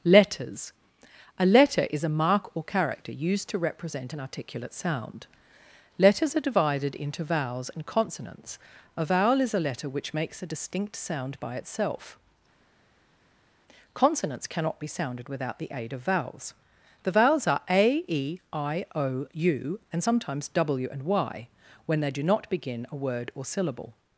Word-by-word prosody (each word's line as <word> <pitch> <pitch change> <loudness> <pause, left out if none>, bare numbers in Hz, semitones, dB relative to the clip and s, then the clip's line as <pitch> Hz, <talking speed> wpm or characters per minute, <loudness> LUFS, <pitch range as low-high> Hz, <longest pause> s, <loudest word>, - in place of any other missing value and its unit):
LETTERS 195 +3 +6 0.6
A 185 - +3
letter 265 +9 +8
is 150 +1 -3
a 165 - +1
mark 165 +5 +2
or 165 - -4
character 180 -4 -1
used 185 +7 -2
to 205 - -2
represent 155 -4 -5
an 145 - -7
articulate 130 0 -9
sound. - - -5 0.7
Letters 210 - +6
are 310 -2 +1
divided 145 - +2
into 145 +3 -6
vowels 130 -6 -2
and 160 - -9
consonants. 225 +6 -3 0.4
A 160 - -1
vowel 210 - +4
is 235 -5 0
a - - +3
letter 145 -2 -3
which 145 +2 -6
makes 160 +3 -4
a 165 - -9
distinct 200 +7 -4
sound 140 -7 -5
by - - -7
itself. - - -5 1.7
Consonants 285 +3 +2
cannot 160 -2 -3
be 150 - -8
sounded 125 -4 -5
without 130 -3 -5
the 160 - -8
aid 120 -4 -7
of 130 - -7
vowels. 175 -3 -2 0.5
The 190 - -1
vowels 260 +7 +6
are - - +3
a, 225 - +5
e, 150 +4 -3
i, 150 +4 -3
o, 135 -2 -2
u, 165 - -1
and 170 +1 -1
sometimes 150 -12 0
w 145 -7 0
and 135 -1 -9
y 155 - -1 0.4
when 160 -1 +1
they 145 -1 0
do 140 +1 -5
not 205 +7 +2
begin 125 - -4
a - - -8
word 125 -4 -4
or 135 -2 -8
syllable. 135 - -4
160 Hz, 160 wpm, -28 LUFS, 140-190 Hz, 1.7 s, letter